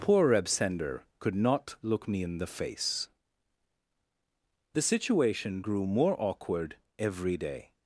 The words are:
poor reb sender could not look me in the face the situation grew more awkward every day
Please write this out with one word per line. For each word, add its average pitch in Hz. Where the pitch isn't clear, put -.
poor 196
reb 104
sender 82
could 101
not 123
look 110
me 98
in 87
the 87
face -
the 151
situation 120
grew 101
more 127
awkward 87
every 90
day 71